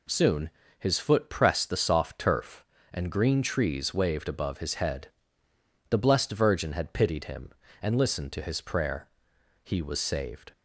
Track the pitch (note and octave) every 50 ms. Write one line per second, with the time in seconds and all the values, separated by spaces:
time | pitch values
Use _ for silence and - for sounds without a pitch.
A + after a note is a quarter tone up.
0 | _ - - - F3 B2 D#2+ D2 D#2 D#2+ _ _ _ _ _ _ - G2 F2+ -
1 | - - D3+ - - _ - - C3+ F#2 - - - - - - - - F2 E2
2 | D#2 - - - - F2+ D#2+ - - - - - _ _ _ _ _ _ - -
3 | F2+ F2 - G2 A2 C3 C#3 C3+ B2+ - - C3+ A#2 E2+ C#2+ C2+ C#2 - - F#2
4 | F#2+ F2+ D#2 D2+ - - C#2 - D2 C#2 C#2+ - E2 D#2 - - F2+ D#2+ C#2 C2+
5 | - - _ _ _ _ _ _ _ _ _ _ _ _ _ _ _ _ - G#2+
6 | G#2+ C3 C3+ C3+ - - G#2+ G2+ A2 G#2+ G2 F2 - D#2+ D2 E2+ E2 - _ -
7 | A#2 E2 D#2+ D2 - - C2+ C2+ C2 - - _ _ - - _ - G#2 A#2 B2+
8 | C#3 - - - D2 C#2 - - - F2 D#2+ - - - - F2 D2+ C#2+ C#2 C2+
9 | - _ _ _ _ _ _ _ _ _ _ _ _ - G2+ F2+ D#2 C#2+ D2 C#2+
10 | - - - C#2+ C#2 B1 A#1+ - - - _ _